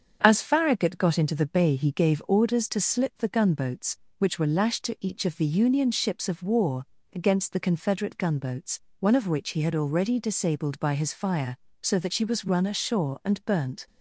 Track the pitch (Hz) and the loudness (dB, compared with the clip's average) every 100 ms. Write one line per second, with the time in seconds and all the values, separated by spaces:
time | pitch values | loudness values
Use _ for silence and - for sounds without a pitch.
0 | _ _ 214 214 - 302 320 233 170 - | _ _ 4 4 2 2 2 2 0 2
1 | 175 160 151 147 156 180 170 135 147 - | 0 2 0 0 0 2 2 2 0 2
2 | 160 151 - 196 233 240 220 214 - - | 2 2 2 2 2 0 -2 -4 -2 -2
3 | 262 _ 214 226 202 151 131 127 - - | -2 _ -2 2 2 2 -2 -4 -8 -10
4 | - _ 190 - 151 160 220 - - - | -16 _ -2 2 0 2 0 -2 -6 -6
5 | 190 - 185 - 151 170 240 277 262 - | -6 -4 -4 0 0 2 2 2 0 0
6 | - - - 170 180 233 175 131 135 - | -4 -4 -6 -4 -2 0 0 -2 -8 -20
7 | _ 180 196 196 - - - 170 - 190 | _ -2 2 2 0 -2 0 0 0 -2
8 | 208 - 180 143 127 127 - - - - | -4 -4 -2 0 -2 -6 -8 -12 -14 -2
9 | 196 262 196 151 - 160 160 160 143 160 | 2 2 2 -2 -2 -2 0 0 0 0
10 | 196 247 220 - 175 147 147 139 151 143 | 0 -2 -2 -2 -2 0 -2 -2 -2 0
11 | 151 - 196 170 127 127 - _ - 190 | -2 -4 -2 -2 -2 -8 -16 _ -2 -2
12 | 180 - 220 233 185 180 190 202 - 226 | -2 -4 -2 -2 0 0 0 -2 -2 -2
13 | 143 135 - 202 - 185 131 139 - _ | -2 -4 -4 -2 0 -2 -2 -8 -16 _